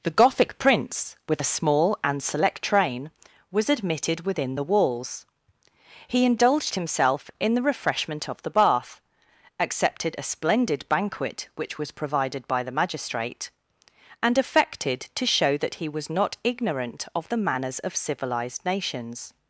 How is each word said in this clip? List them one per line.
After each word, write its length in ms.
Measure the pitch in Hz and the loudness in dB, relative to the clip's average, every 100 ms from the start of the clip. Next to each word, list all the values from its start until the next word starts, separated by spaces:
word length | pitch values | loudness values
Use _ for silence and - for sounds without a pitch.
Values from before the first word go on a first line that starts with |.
The 200 | 170 160 | 0 6
Gothic 340 | 247 - - - | 6 6 0 4
prince, 580 | 269 196 - - - - - | 2 2 0 -8 -10 -12 -4
with 140 | 156 | -2
a 120 | 143 | -2
small 440 | - 160 147 175 214 | 0 2 4 2 0
and 180 | 147 143 | -2 -2
select 380 | - 147 190 - | -4 0 0 0
train, 500 | - 202 165 123 151 _ - _ _ | 0 2 2 -4 -10 _ -20 _ _
was 180 | 196 214 | -2 0
admitted 560 | 277 196 156 - 160 | 0 0 -2 -2 -2
within 300 | 175 175 131 | -2 -2 -2
the 80 | 135 | -2
walls; 640 | 143 208 156 120 127 - _ _ _ _ _ _ - - - | 0 4 4 0 -8 -12 _ _ _ _ _ _ -20 -20 -2
he 180 | 254 | 2
indulged 520 | 247 233 240 294 - | 4 6 4 4 0
himself 580 | 190 165 - 131 139 - _ | -4 -4 2 2 2 -6 _
in 140 | 214 | 0
the 80 | 240 | 2
refreshment 640 | 262 254 156 - - 151 - | 0 0 -2 -2 -6 -6 -6
of 140 | 127 | -8
the 80 | 151 | 0
bath, 500 | 208 196 123 - - _ _ _ _ _ - | 4 6 4 0 -20 _ _ _ _ _ -4
accepted 560 | 170 - 170 - 165 - | -4 0 0 0 -6 -4
a 120 | - | -8
splendid 560 | - 156 220 240 143 - | -4 0 2 2 -2 0
banquet, 580 | 151 202 - 127 - - - | 0 0 -4 -6 -6 -14 -10
which 220 | - - | -8 -6
was 140 | 151 | -10
provided 540 | - 147 143 135 135 - | -6 -2 0 -2 -4 -4
by 160 | 127 | -4
the 140 | 123 131 | -2 -2
magistrate, 760 | 165 151 - 120 117 - - _ _ _ _ _ - - | -2 -4 -6 -6 -6 -8 -16 _ _ _ _ _ -20 -2
and 160 | 240 240 | 2 2
affected 720 | 254 311 - - 143 131 - | 4 2 0 -4 -4 -4 -6
to 120 | - 247 | -4 0
show 300 | - 151 147 | 2 2 2
that 200 | - - | -2 -4
he 120 | 156 | -6
was 220 | 151 - | -6 -4
not 260 | 165 202 - | 0 0 0
ignorant 640 | 240 247 226 135 120 147 - 170 | -4 -2 -2 -2 -4 -8 -8 -8
of 140 | - | -4
the 80 | 233 | -2
manners 420 | 185 131 131 - | 0 0 -4 -4
of 160 | - - | -6 -6
civilized 680 | - 143 127 120 123 - 180 | -6 -4 -2 -2 -4 -6 -4
nations. 680 | 196 - 131 117 120 - _ | -2 -4 -6 -8 -12 -14 _